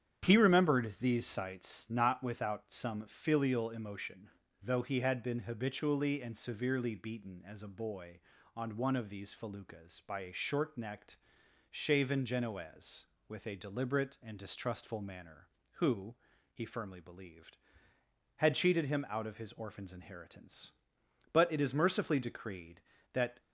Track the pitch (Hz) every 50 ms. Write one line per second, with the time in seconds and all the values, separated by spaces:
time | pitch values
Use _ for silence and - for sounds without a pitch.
0 | _ _ _ _ - - 196 226 220 190 180 180 185 160 135 127 117 110 101 -
1 | 123 127 120 117 120 - - 107 95 95 95 92 - - - - - - 113 120
2 | 120 123 127 - - 123 117 - 117 107 107 101 _ _ - - - 117 107 104
3 | 110 104 - - - 160 156 147 139 131 127 120 113 113 113 113 110 104 101 95
4 | - - 95 92 107 107 _ _ _ _ _ _ 101 107 127 123 123 - 139 127
5 | 127 131 131 123 110 127 120 120 101 110 120 107 123 131 - - 151 151 147 139
6 | 143 143 143 143 123 120 113 - - 127 117 104 123 127 131 131 120 120 110 98
7 | - 110 113 110 101 95 92 90 - 92 107 101 107 101 95 95 113 110 104 92
8 | 87 87 87 87 _ _ _ - _ - _ 117 117 113 104 110 127 131 131 127
9 | 113 101 101 98 101 - - - - 107 98 101 95 - - 82 82 87 - -
10 | _ - 101 98 95 90 92 - - - 147 143 156 151 - 127 113 107 107 -
11 | - - - _ _ _ _ _ _ _ _ _ _ _ - - - - 147 143
12 | 139 131 139 135 131 107 127 123 120 117 104 92 82 78 - - - - - -
13 | - _ _ _ _ _ 110 101 - 110 101 95 - 101 98 123 135 123 139 139
14 | 139 135 - _ - 110 107 95 98 - - - - 123 113 - - - 117 107
15 | 101 98 92 90 87 82 78 71 - _ _ _ _ _ _ - 180 147 120 101
16 | 95 110 123 _ _ _ _ _ _ _ _ - 117 - - 120 107 98 92 90
17 | 80 - 87 92 95 87 80 82 80 - - _ _ _ _ - _ _ _ _
18 | _ _ _ _ _ _ _ - 156 156 135 - - 180 175 165 151 135 147 143
19 | 139 101 104 113 107 110 104 - 113 101 - - 110 104 - - 98 90 95 90
20 | 90 98 95 87 82 - - - - - - - - - _ _ _ _ _ _
21 | _ _ _ _ _ _ - 156 175 170 160 143 147 123 120 147 160 185 - -
22 | - - 160 135 117 117 - - - 113 98 90 85 82 85 - _ _ _ _
23 | _ _ - 131 123 120 - - _ _